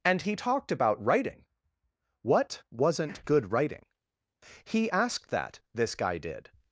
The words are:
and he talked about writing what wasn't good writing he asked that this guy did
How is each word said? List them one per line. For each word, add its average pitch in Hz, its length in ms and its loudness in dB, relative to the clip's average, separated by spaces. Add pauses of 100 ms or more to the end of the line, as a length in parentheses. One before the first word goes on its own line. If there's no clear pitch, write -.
and 185 180 2
he 208 140 -2
talked 262 360 -2
about 113 320 2
writing 190 420 0 (760)
what 151 500 0
wasn't 147 560 -2
good 131 260 2
writing 131 340 -2 (800)
he 220 260 0
asked 214 400 -2
that 80 320 -4 (120)
this 113 220 -2
guy 90 220 -2
did 78 340 -10 (200)